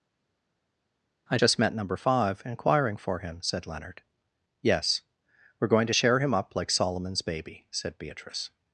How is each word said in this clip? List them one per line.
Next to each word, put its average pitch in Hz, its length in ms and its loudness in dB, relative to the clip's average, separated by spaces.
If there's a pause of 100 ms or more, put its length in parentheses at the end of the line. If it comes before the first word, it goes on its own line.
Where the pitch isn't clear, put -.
(1300)
"I 131 80 0
just 117 240 4
met 110 160 2
number 98 220 -4
five 113 480 0
inquiring 127 540 0
for 90 220 -6
him," 85 200 -10
said 92 260 -6
Leonard. 80 360 -12 (580)
"Yes, 92 420 2 (580)
we're 113 80 2
going 113 180 6
to 113 80 0
share 123 280 4
him 139 140 2
up - 220 -2
like 90 140 -2
Solomon's 92 500 0
baby," - 500 -8
said - 280 -8
Beatrice. - 540 -12 (220)